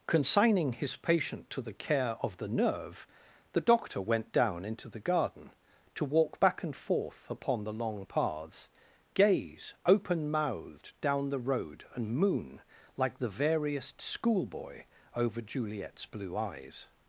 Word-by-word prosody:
Consigning 165 - +5
his 125 +3 -4
patient 170 -3 0
to 135 - -3
the 115 -4 -9
care 130 -1 0
of - - -3
the - - -5
nerve, - - -1 0.5
the - - +3
Doctor 235 - +4
went 115 +2 0
down 95 -6 +2
into 110 +2 -7
the 110 - -10
garden, 180 - 0 0.4
to - - -1
walk 155 +2 +2
back - - +4
and - - -4
forth - - -3
upon 105 - -2
the 105 - -4
long 110 -3 -4
paths, 80 0 -3 0.5
gaze, 200 0 +3
open 175 -5 +4
mouthed, 150 -6 -3
down 140 -1 +1
the 140 -1 -1
road, 130 +1 -3
and 115 -1 -2
moon, 165 - +1 0.4
like - - 0
the - - -2
veriest 150 -2 -1
schoolboy, 225 -6 -1 0.3
over 120 -1 0
Juliet's 110 -3 -6
blue 100 -4 -7
eyes. 80 -12 -6
130 Hz, 145 wpm, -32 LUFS, 110-155 Hz, 0.5 s, Consigning